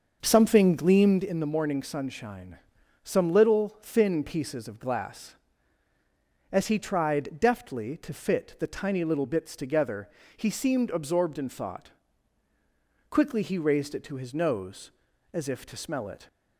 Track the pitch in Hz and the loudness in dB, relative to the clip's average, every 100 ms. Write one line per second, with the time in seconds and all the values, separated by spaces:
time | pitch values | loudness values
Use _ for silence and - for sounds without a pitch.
0 | _ _ - 226 220 220 190 147 160 196 | _ _ 4 6 8 8 6 4 6 6
1 | 202 190 190 170 147 156 151 139 - 151 | 6 4 0 -4 -2 -2 -2 -4 -4 -8
2 | 135 - 110 98 92 - _ _ _ _ | -8 -10 -12 -14 -16 -20 _ _ _ _
3 | - 196 170 185 220 214 208 - - 233 | -2 0 4 6 6 4 0 -10 -2 2
4 | 208 165 - 165 139 123 113 107 127 117 | 2 2 -2 -6 -6 -10 -12 -10 -4 -4
5 | 98 - - _ _ _ _ _ _ _ | -6 -14 -20 _ _ _ _ _ _ _
6 | _ _ _ _ _ 196 190 214 - 190 | _ _ _ _ _ -2 0 -2 0 -2
7 | 156 147 135 151 233 240 - 123 110 139 | 0 0 -4 2 2 2 -6 -8 -8 -10
8 | - 143 - 170 - - 160 - 196 190 | -12 -8 0 -2 -2 -8 -8 -4 -4 -2
9 | 160 147 135 160 156 - 135 156 127 101 | 0 -2 0 -2 -4 -12 -2 -2 0 -6
10 | 98 _ - - 214 - 262 262 240 170 | -10 _ -20 -4 -4 -2 0 0 0 -4
11 | 143 175 175 151 131 - 104 90 - _ | -2 0 0 -4 -8 -8 -10 -10 -18 _
12 | _ _ _ _ _ _ _ _ _ _ | _ _ _ _ _ _ _ _ _ _
13 | _ - 294 220 151 185 151 147 143 123 | _ 0 0 -2 -4 -2 2 0 -2 -10
14 | - 135 127 147 165 110 92 - - _ | -10 -12 -8 -2 -2 -2 -6 -14 -20 _
15 | _ _ _ 175 135 123 - 113 - 147 | _ _ _ -8 -6 -8 -10 -14 -8 -8
16 | 101 - - _ _ | -8 -12 -20 _ _